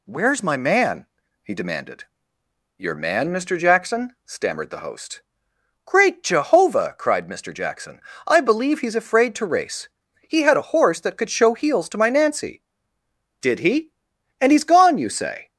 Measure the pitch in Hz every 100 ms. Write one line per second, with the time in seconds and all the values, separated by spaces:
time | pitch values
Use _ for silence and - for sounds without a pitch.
0 | - 123 233 285 185 139 131 214 190 82
1 | - _ _ _ - 98 90 78 64 -
2 | - _ _ _ _ _ _ _ 90 76
3 | 80 101 156 180 180 180 175 180 180 233
4 | 247 _ _ - 95 78 78 76 78 57
5 | - - _ _ _ _ _ _ - 381
6 | 392 359 - 165 139 349 370 135 80 -
7 | - 95 85 95 - 78 85 - - 65
8 | - - - 339 240 220 269 302 233 220
9 | - 226 240 208 202 113 73 - - _
10 | _ _ _ 320 294 277 - 320 233 165
11 | 202 - 226 - 226 226 302 226 165 208
12 | 220 277 302 302 - - _ _ _ _
13 | _ _ _ _ 131 110 170 285 320 _
14 | _ _ _ _ 262 302 - 339 370 247
15 | 165 - 71 - -